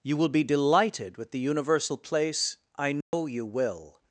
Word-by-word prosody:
You 145 Hz, +2 st, -1 dB
will 165 Hz, +1 st, +3 dB
be 155 Hz, +2 st, +3 dB
delighted 145 Hz, +9 st, +3 dB
with 115 Hz, -, -10 dB
the 130 Hz, -, -6 dB
universal 150 Hz, +2 st, +1 dB
place; 155 Hz, +1 st, -1 dB, 0.2 s
I 145 Hz, -1 st, -1 dB
know 155 Hz, +3 st, -3 dB
you 120 Hz, -4 st, -6 dB
will. 105 Hz, -, -4 dB
145 Hz, 175 wpm, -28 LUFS, 135-155 Hz, 0.2 s, will